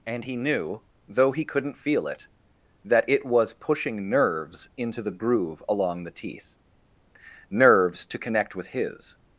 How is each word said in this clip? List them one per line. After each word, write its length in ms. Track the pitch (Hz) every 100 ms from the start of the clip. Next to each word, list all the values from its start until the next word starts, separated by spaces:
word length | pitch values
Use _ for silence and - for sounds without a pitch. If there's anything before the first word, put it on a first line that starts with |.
And 200 | - 120
he 120 | 123 123
knew, 480 | 135 127 80 104 _ _ -
though 260 | 104 135
he 120 | 135
couldn't 340 | - 139 139 -
feel 300 | 143 143 73
it, 200 | 69 - _ _ _ _ _
that 200 | 101 117 120
it 180 | 139 131
was 280 | 120 107
pushing 560 | - - 147 139 107 98
nerves 580 | 131 117 80 78 85 - -
into 260 | 117 113
the 80 | 104
groove 520 | 90 113 120 85 78 -
along 360 | 101 92 87
the 60 | 85
teeth. 480 | - 107 - - _ _ _ _ _ _ - - - -
Nerves 560 | 101 127 104 90 - -
to 120 | 117
connect 380 | 123 110 101 95
with 120 | -
his. 500 | 127 92 - - - _